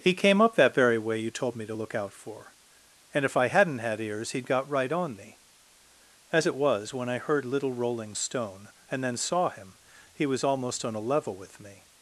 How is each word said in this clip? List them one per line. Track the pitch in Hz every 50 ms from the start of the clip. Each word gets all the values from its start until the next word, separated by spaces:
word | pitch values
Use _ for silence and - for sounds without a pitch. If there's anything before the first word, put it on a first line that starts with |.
He | - 185 180
came | - - 202 196 196
up | 226 226 -
that | - 139 123 -
very | 139 127 120 117
way | 113 107 113 110 110
you | 110 113
told | - - 135 123 120
me | 117 110
to | 104 110
look | 107 110 - -
out | 113 101 98 -
for. | - - 113 107 104 - - - _ _ _ _ _ _ _ _ _ _ _ -
And | 147 139
if | 131 -
I | 143 127
hadn't | 117 131 190 202 175 139 117
had | 113 117 107 107
ears | 110 107 104 107 113 -
he'd | - 135 127
got | - 135 127 135 139
right | 147 135 131 127
on | 156 175 180 156 113
me. | 95 107 113 - - - _ _ _ _ _ _ _ _ _ _ _ _ _ _ _ _ _
As | - 160 156
it | 175 135
was, | 131 143 143 117 101 107 110 -
when | 127 123 123
I | 123 120
heard | - - 151 143 127
little | 123 131 143 139 135
rolling | 123 120 120 120 120 117 110 107 101
stone, | - - - - 131 117 101 95 98 104 - - - - -
and | 147 131
then | 131 127 120
saw | 117 - - 170 180 180 139
him, | - - 98 95 - _ _ - - - - - _
he | - 156
was | 139 131 123 -
almost | 139 139 131 127 123 117 - -
on | 123 107
a | 107
level | 107 117 139 151 - - 98
with | 95 95 - - -
me. | 104 101 101 95 - _ _ _